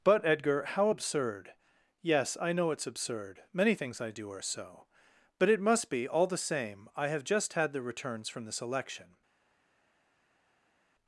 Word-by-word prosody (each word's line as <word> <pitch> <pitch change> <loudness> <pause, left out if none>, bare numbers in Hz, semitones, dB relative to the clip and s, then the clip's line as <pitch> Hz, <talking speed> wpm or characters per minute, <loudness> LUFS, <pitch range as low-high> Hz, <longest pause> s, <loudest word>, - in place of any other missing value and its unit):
"But, 205 +1 +7
Edgar, 150 -2 +3
how 200 +2 +3
absurd!" 120 - -1 0.5
"Yes, 150 -6 +2
I 170 0 0
know 175 -2 +2
it's 145 - -4
absurd. 105 -6 -6
Many 200 +4 +5
things 145 - -5
I 115 -2 -4
do 110 -2 -11
are 95 -1 -11
so. - - -6 0.5
But 185 - +5
it 220 -1 +6
must 225 +1 +4
be, 130 -4 -1
all 170 +3 +4
the 185 -2 -3
same. 110 - -3
I 145 0 0
have 150 -2 -3
just 210 +6 +1
had 155 -3 +2
the 140 -2 -4
returns 120 -2 -6
from 125 - -9
this 110 - -5
election. 130 +1 -6
145 Hz, 170 wpm, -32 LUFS, 120-180 Hz, 0.5 s, But